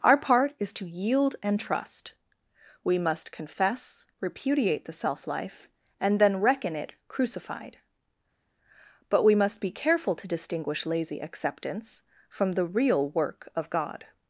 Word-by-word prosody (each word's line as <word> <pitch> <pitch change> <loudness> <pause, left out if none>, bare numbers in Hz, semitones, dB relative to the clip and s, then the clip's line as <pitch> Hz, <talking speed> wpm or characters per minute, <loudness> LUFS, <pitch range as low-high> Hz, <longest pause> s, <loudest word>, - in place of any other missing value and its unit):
Our 265 +3 +9
part 275 0 +4
is 200 -1 -1
to 195 - -5
yield 235 +11 +1
and 205 0 +1
trust. - - -2 0.7
We 180 - +3
must 165 -2 0
confess, 190 +9 -1
repudiate 285 +11 0
the - - -10
self - - -3
life, - - -6 0.3
and 205 +1 +2
then 200 -2 +5
reckon 215 - +3
it 150 - -6 0.2
crucified. 250 -3 -3 1.3
But - - +5
we 215 0 +8
must 205 +1 +2
be 195 - -2
careful 305 - +2
to 190 - -12
distinguish 165 -3 -3
lazy 165 0 -2
"acceptance" 205 +7 -3 0.3
from 190 -2 0
the 180 0 +1
real 185 - +2
work 150 -1 -3
of - - -3
God. - - -3
200 Hz, 145 wpm, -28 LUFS, 170-245 Hz, 1.3 s, Our